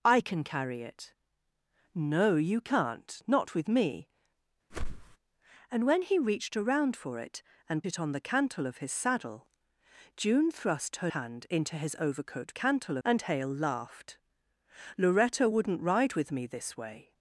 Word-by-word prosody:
"I 240 +1 +9
can 185 -8 -3
carry 130 -5 -4
it." 115 - -13 0.8
"No, 170 +5 +3
you 170 +9 +2
can't 270 +4 -1
not 275 +3 +3
with 165 -3 -2
me," 245 +3 +1 1.6
and 240 -1 0
when 320 +6 +5
he 370 +1 +2
reached 215 -7 0
around 260 +3 +2
for 125 -4 -8
it - - -11 0.3
and 160 +2 -2
it 170 -2 -4
on 160 -3 -2
the 140 -1 -6
cantle 250 - +1
of 125 - -8
his 140 -3 -6
saddle, 250 -1 -2 0.7
June 270 +10 +3
thrust - - -2
her 175 -3 -2
hand 120 -7 -6
into 165 -2 -1
his 155 -1 -4
overcoat 145 -4 -5
cantle 250 - +1
and 235 -2 +3
Hale 135 -5 -2
laughed. 140 -4 -5 0.8
"Loretta 220 +7 +5
wouldn't 220 -6 +1
ride 235 +10 +3
with 155 -3 -1
me 130 -4 -4
this 120 0 -8
way." 110 -1 -12
175 Hz, 150 wpm, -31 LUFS, 145-240 Hz, 1.6 s, I